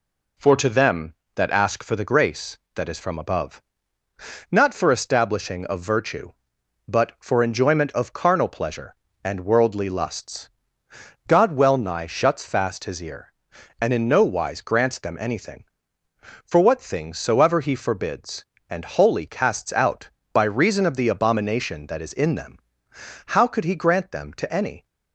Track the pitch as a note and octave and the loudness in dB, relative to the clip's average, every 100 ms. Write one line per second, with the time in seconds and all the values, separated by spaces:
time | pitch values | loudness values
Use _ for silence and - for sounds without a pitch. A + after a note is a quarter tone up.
0 | _ _ _ _ C#3+ C#3 C3 A2+ C3+ F2 | _ _ _ _ 4 4 4 4 4 2
1 | D#2+ _ _ - F#2 G2+ G2+ - - G#2+ | -6 _ _ -2 0 2 0 -2 -6 -6
2 | G#2 C#3 G#2+ D#2 - - _ - E2 D#2+ | 0 2 2 -2 -14 -18 _ -8 -8 -8
3 | F#2 D#2+ D#2 F#2 C#2+ - _ _ _ _ | -8 -8 -4 -4 -4 -12 _ _ _ _
4 | _ _ - - - F#3 C#4 - F3 B2 | _ _ -20 -20 0 2 2 2 2 2
5 | - B2+ A2+ G#2 - F2+ F2+ F#2+ F2+ G#2+ | 2 0 2 -2 -6 -10 -6 -8 -2 -2
6 | - - - _ _ _ _ _ - A2+ | -2 -12 -14 _ _ _ _ _ -2 0
7 | A#2 _ - A#2+ A#2 A2 C3 D#3 D3 - | 0 _ 0 2 2 2 2 2 0 -2
8 | B2 - F3 F3+ A2 - D#2 D#2 C2+ _ | -4 0 2 2 0 -2 -8 -8 -16 _
9 | _ _ F#2+ G2 F2+ A#2 A2+ G2+ G2 F#2 | _ _ -8 -6 2 4 4 2 -4 -2
10 | D#2 - - - - _ _ _ _ - | -4 -8 -14 -18 -18 _ _ _ _ -20
11 | - _ - E3 G#3+ C3+ C3+ C3+ G2 E2+ | -20 _ 2 4 4 4 4 4 -2 -6
12 | E2+ - C3 - - G#2 F#2+ - - E2+ | -8 0 0 0 -4 -2 -2 -4 -10 -10
13 | E2 C#2 - _ _ - - _ A#2 A#2+ | -10 -14 -18 _ _ -20 -20 _ -2 0
14 | A#2 D#3+ G3 F2+ D2+ D2+ - A2+ C3 - | 2 2 2 0 -4 -8 -2 0 0 -4
15 | E2+ E2 A2+ A2+ - - _ _ _ _ | -10 -8 -6 -6 -10 -18 _ _ _ _
16 | _ _ - - _ F3 G3 C4 - F2+ | _ _ -20 -20 _ 4 6 4 -2 -8
17 | D#2+ F2 - A#2 D#3+ E3 C#3+ C3 - G2+ | -6 -6 0 4 4 2 -2 -4 -4 -4
18 | E2 C#2 - - _ _ _ F2 D#2+ - | -4 -6 -12 -16 _ _ _ -12 -4 2
19 | G#3 A2+ D#2 - B2+ G#2 - - B2+ - | 4 2 -6 -2 -2 -2 -4 0 0 -2
20 | - _ _ A2+ G#2+ G#2 G3 G3+ F#3 B2+ | -16 _ _ 0 0 2 0 2 -2 0
21 | A#2+ G2 A2 A2 G#2 A2+ - D#2 D2 D#2+ | 0 2 2 0 0 -4 -4 -10 -8 -10
22 | D#2+ - D#3 G2+ C2+ - _ _ _ - | -8 -2 -2 -2 -8 -20 _ _ _ -20
23 | - - - F#3+ A#3+ A#3 E3 F3+ E3+ F#3 | -20 -20 -2 2 2 0 -4 0 2 2
24 | F#3 D#2 D2 - - F3+ D3+ C#2+ _ _ | -2 -10 -12 -8 -4 -4 -4 -8 _ _
25 | _ | _